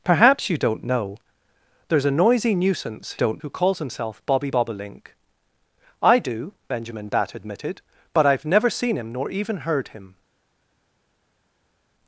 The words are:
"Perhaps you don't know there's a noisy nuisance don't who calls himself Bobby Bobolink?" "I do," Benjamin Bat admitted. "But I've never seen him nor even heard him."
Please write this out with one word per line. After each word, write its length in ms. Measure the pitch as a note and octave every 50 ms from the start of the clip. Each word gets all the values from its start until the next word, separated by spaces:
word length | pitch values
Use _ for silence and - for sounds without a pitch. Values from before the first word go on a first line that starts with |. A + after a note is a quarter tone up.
| _
"Perhaps 460 | - E3+ D3 G#3+ B3+ C#4 - - -
you 80 | F3+
don't 260 | C#3 - A#2 A2 - -
know 360 | A#2+ B2+ B2 G#2+ F#2+ G2 - _ _ _ _ _ _ _ _ _ _ _ _ _ _
there's 160 | E3 D3 C3
a 60 | C#3+
noisy 440 | C3+ D3 F3+ A3+ B3 A#3 G3+ A#3+ G3+
nuisance 580 | F3 F3+ F#3+ F3+ - - A#2+ A2 - - - -
don't 260 | - C3 A2 -
who 120 | E3 D#3 C#3+
calls 300 | - - F3+ F#3+ F#3+ -
himself 420 | D3+ B2+ - - A#2+ A2 G#2+ _ _
Bobby 260 | - C3+ C3 C#3 C#3
Bobolink?" 680 | C3 B2+ A2+ A2+ G#2+ G2 G2+ G2+ - - _ - _ _ _ _ _ _ _ _ _ _ _ _ _ _ _ _ _ _
"I 160 | - F3 A#3 B3
do," 340 | D#3 C3 A#2 A2 C3 F#3+ _ _ _ _
Benjamin 400 | B2+ A#2 A#2 A2 A2 G#2+ G#2 G2+
Bat 280 | A#2 A2+ G2+ - -
admitted. 440 | A2+ F#2+ G#2+ - - - D3 - - _ _ _ _ _ _
"But 140 | _ D#3 C#3+
I've 180 | C#3+ C#3 C3 -
never 240 | D#3 E3+ G#3 A3+ A#3+
seen 300 | - - A#3+ A#3+ G#3 C3+
him 140 | A2 A2+
nor 180 | A#2 B2 C#3 -
even 280 | - F#3+ G#3 - G#3 E3
heard 300 | A#2+ D#3+ D#3 C#3 A#2+ -
him." 280 | - G#2+ G2 F#2+ F2+ _ _ _ _ _ _ _ _ _ _ _ _ _ _ _ _ _ _ _ _ _ _ _ _ _ _ _ _ _ _ _ _ _ _ _ _ _ _